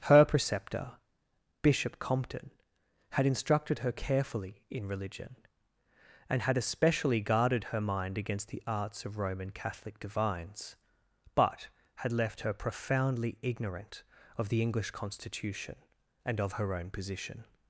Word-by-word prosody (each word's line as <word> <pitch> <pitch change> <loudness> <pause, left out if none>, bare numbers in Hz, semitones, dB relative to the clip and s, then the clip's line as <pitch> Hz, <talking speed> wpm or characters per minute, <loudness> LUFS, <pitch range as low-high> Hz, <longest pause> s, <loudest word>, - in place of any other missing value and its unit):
Her 145 +1 +13
preceptor, 150 -4 0 0.7
Bishop 150 -3 +4
Compton, 130 -1 -2 0.6
had 135 - +3
instructed 150 +3 +3
her 125 -2 0
carefully 115 -7 -2
in 100 - -5
religion, 100 -1 -7 0.9
and 130 -2 +2
had 130 +2 +3
especially 135 0 +4
guarded 115 +2 +3
her 110 - +1
mind 95 -2 -2
against 105 +1 -3
the - - -8
arts 105 -1 -3
of 105 +1 -7
Roman 95 -1 -3
Catholic 105 +1 -8
divines, 105 -2 -3 0.6
but - - +3 0.3
had 125 - -3
left 115 -2 0
her 105 -1 0
profoundly 115 +1 0
ignorant 110 -7 -5 0.3
of 110 -3 -2
the 115 -1 +3
English 115 -3 0
constitution 105 0 -6 0.5
and 110 -4 0
of 100 -1 -2
her 100 -2 -1
own 90 +1 -5
position. 100 +3 -7
110 Hz, 130 wpm, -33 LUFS, 100-125 Hz, 0.9 s, Her